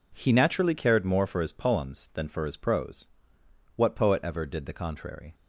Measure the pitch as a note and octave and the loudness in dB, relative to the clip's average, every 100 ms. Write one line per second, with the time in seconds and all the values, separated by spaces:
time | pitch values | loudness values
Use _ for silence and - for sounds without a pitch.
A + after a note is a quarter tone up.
0 | _ - C#3 A#2+ D#3 - F3+ D#3 B2 A2+ | _ -2 4 6 4 2 0 2 4 4
1 | F#2 F#2+ G2 F2+ D#2+ - B2+ G2+ C2+ C2 | 4 0 0 -2 -4 -2 0 0 -2 -8
2 | - - D#2 - D2+ - - G2 - - | -8 -8 -6 -4 -6 -4 -2 -2 -4 -12
3 | - _ _ _ _ _ _ - A#2 - | -16 _ _ _ _ _ _ 0 0 4
4 | G#2+ G2 E2+ D#2+ D#2 D#2 C#2 - E2+ D2+ | 2 2 0 -4 -4 -6 -8 -8 -8 -8
5 | - - D#2 - | -10 -12 -16 -20